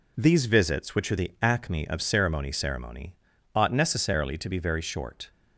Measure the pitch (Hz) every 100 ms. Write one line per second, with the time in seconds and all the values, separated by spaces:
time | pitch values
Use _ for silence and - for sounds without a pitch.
0 | _ - 135 170 120 110 85 69 - -
1 | - 98 87 - 117 120 - 82 78 80
2 | - 107 92 78 69 - 76 64 58 60
3 | 87 - _ _ _ 110 98 123 165 -
4 | - 78 69 78 - 92 82 80 - -
5 | 62 - - _ _